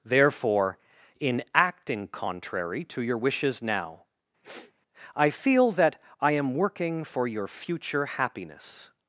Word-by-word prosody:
Therefore, 110 -7 +4 0.4
in 130 -2 0
acting 175 - +2
contrary 90 - -5
to 130 - -7
your 120 0 -1
wishes 135 0 0
now, 95 -8 -3 1.1
I 150 0 +5
feel 255 - +4
that 165 -5 +3 0.2
I 145 +1 +4
am 140 -3 0
working 170 -4 -1
for 125 -4 -3
your 105 -4 -5
future 150 -4 -4
happiness. - - -6
135 Hz, 120 wpm, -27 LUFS, 110-160 Hz, 1.1 s, I